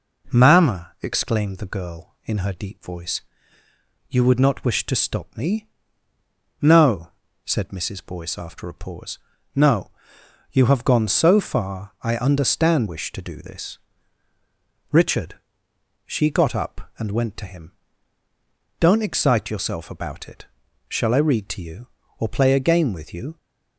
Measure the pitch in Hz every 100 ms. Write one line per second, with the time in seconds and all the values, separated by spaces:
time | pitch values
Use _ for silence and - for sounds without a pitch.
0 | _ _ - 120 131 175 156 92 85 _
1 | - - - 110 101 95 92 101 90 82
2 | - _ - 107 98 95 98 - - 87
3 | 85 - _ _ _ _ _ _ _ _
4 | _ 127 123 120 135 135 127 - - -
5 | - 98 82 - 143 214 _ _ _ _
6 | _ _ _ _ _ _ 147 165 147 92
7 | 85 _ _ _ - - 92 95 - 95
8 | - 90 80 - 85 - 90 - - 85
9 | - - _ _ _ 139 147 107 - _
10 | _ - - _ _ 135 123 135 - 123
11 | 110 - 160 208 - 123 95 95 101 _
12 | 117 117 131 143 139 - 165 160 104 82
13 | - - 90 73 - 85 - - _ _
14 | _ _ _ _ _ _ _ _ _ 151
15 | 175 113 87 - _ _ _ _ _ _
16 | _ - 151 143 139 110 82 - - -
17 | 107 107 117 - 95 92 80 _ _ _
18 | _ _ _ _ _ _ _ _ 165 220
19 | 214 - 139 117 - 104 - 90 - 87
20 | 82 71 - - - _ _ _ _ -
21 | 113 127 156 117 98 - 82 85 123 _
22 | _ _ 113 - 135 135 135 170 147 87
23 | 78 87 127 165 _ _ _